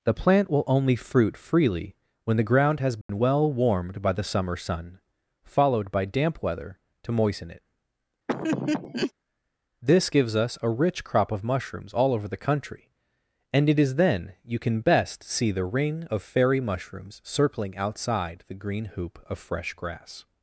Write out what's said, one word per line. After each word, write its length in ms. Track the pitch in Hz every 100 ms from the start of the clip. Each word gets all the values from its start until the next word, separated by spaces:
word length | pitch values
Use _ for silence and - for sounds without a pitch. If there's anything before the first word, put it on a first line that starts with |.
The 120 | -
plant 340 | 110 - 196 196
will 140 | 147
only 300 | - 135 135
fruit 420 | 123 - 131 104 -
freely 580 | - 165 139 85 82 _ _ _
when 140 | - 113
the 120 | 104
ground 300 | 127 147 151
has 160 | 131
been 260 | 110 - 101
well 340 | 120 143 151
warmed 480 | 127 123 95 90 101
by 120 | 98
the 100 | 92
summer 340 | 101 101 90 87
sun, 440 | - 85 85 90 _ _ _ _
followed 480 | _ - 143 117 101
by 140 | 98
damp 360 | 95 127 160 -
weather 380 | 92 85 95 92 _ _
to 100 | -
moisten 380 | 117 107 98 85
it. 140 | 78 _ _ _ _ _ _ - - 320 - - 302 - 247 277 _ _ _ _ _ _ _
This 280 | 120 180 -
gives 280 | 147 117
us 220 | 107 120 -
a 80 | 117
rich 340 | 113 170 -
crop 260 | - 113 98
of 140 | 104
mushrooms 480 | 110 131 - 98 92
all 220 | 98 135
over 120 | 117 104
the 160 | -
country, 480 | - 147 - - _ _ _ _ _ _ _
and 160 | 135 147
it 100 | 151
is 180 | 139 131
then 360 | 180 98 87 -
you 160 | 120 117
can 220 | 127 110
best 420 | 135 151 - -
see 280 | - - 113
the 160 | 95 92
ring 380 | 123 151 160 170
of 120 | 104
fairy 380 | - 131 127 135
mushrooms 600 | 120 90 - 95 98 -
circling 520 | - - 143 - 101 95
outside 680 | 101 - - 110 85 85 _
the 80 |
green 300 | 98 101 101
hoop 340 | 107 - 85 - -
of 120 | 98
fresh 340 | - 85 85
grass. 520 | - 87 80 - - _ _